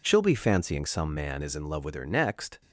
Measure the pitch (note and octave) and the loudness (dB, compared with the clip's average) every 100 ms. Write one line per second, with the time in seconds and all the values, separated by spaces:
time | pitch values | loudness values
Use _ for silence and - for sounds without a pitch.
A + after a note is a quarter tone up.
0 | - G#3 G3+ C#3 A#2 F#2+ - C#2+ D2 - | 4 4 6 2 4 2 2 -4 -2 -2
1 | D#2 D2+ C#2+ C#2 D2 D2+ D2+ D#2 C#2+ C2+ | -2 -2 -4 -6 -6 -6 -6 -6 -6 -8
2 | C2 A#2+ C3 - - - _ | -2 0 0 -2 -12 -16 _